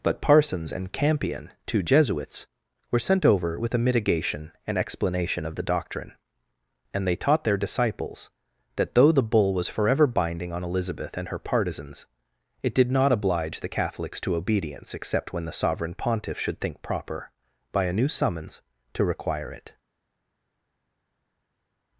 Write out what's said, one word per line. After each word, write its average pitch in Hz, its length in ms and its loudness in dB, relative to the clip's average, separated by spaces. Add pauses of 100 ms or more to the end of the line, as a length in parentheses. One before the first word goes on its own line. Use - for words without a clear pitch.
But - 180 0
Parsons 113 500 4
and 90 200 -6
Campion, 143 600 -2 (160)
two 98 160 0
Jesuits, 107 640 2 (420)
were 120 100 2
sent 190 260 2
over 87 340 4
with 117 160 -2
a 117 40 2
mitigation 98 720 0 (140)
and 107 120 -2
explanation 90 680 -2
of 80 100 -6
the 90 80 -4
doctrine; - 500 -4 (800)
and 98 160 -2
they 90 80 2
taught 147 280 2
their 104 140 2
disciples, - 760 -4 (460)
that - 180 0
though 143 160 8
the 151 100 4
bull 110 320 4
was 90 160 0
forever 131 380 2
binding 87 440 -2
on 87 120 -4
Elizabeth 90 540 -4
and 90 120 -6
her - 100 -6
partisans, 85 680 -4 (560)
it 117 100 -2
did 127 160 4
not 135 220 2
oblige 87 480 0
the 90 100 -8
Catholics 85 520 -4
to 92 140 0
obedience 85 600 -2
except - 380 -2
when 85 120 -4
the 80 80 -6
sovereign 87 400 -2
pontiff 110 460 -4
should - 200 -4
think - 220 -6
proper, - 480 -6 (420)
by 98 140 2
a 90 80 0
new 113 140 2
summons, 85 540 -2 (320)
to 107 120 2
require 78 460 -2
it. - 220 -16 (2250)